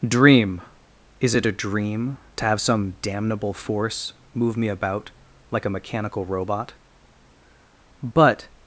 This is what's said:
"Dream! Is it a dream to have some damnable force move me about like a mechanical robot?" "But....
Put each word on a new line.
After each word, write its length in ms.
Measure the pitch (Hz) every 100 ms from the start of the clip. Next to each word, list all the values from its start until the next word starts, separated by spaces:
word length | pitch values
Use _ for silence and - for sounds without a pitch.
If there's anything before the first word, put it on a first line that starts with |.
"Dream! 560 | 120 120 139 131 101 90 - - _ _ - -
Is 160 | 127
it 100 | 120
a 60 | 110
dream 640 | 92 104 104 104 107 123 139 - -
to 80 |
have 160 | 110 107
some 360 | - 110 98 92
damnable 520 | 101 101 110 107 104
force 600 | 95 - 104 110 - - - -
move 220 | 117 117 113
me 120 | 110
about 420 | 92 98 101 - - - - -
like 160 | 113 101
a 40 |
mechanical 540 | 98 - 113 107 107
robot?" 500 | 92 92 92 104 117 - _ _ _ _ _ _ _ _ _ _ _ _
"But.... 440 | 123 160 147 107 - -